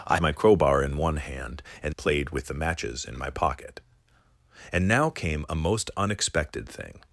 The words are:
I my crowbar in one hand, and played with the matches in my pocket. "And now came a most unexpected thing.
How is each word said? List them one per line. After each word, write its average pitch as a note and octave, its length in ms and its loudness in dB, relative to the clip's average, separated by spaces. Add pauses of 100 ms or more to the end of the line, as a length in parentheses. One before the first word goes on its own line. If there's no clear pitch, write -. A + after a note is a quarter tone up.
I D#2+ 140 4
my D#2 120 4
crowbar D2+ 500 6
in C#2 140 -2
one D#2+ 200 0
hand, C2 460 -8 (200)
and D2+ 120 -4
played C#2+ 340 0
with C2+ 180 -6
the C2+ 60 -8
matches C#2+ 500 -4
in A#1+ 140 -10
my C2+ 120 -6
pocket. - 500 -4 (920)
"And F2+ 160 2
now C#3 220 4
came D2+ 400 -4
a D#2+ 60 -2
most F2 420 0
unexpected F2 720 -2
thing. - 320 -14 (100)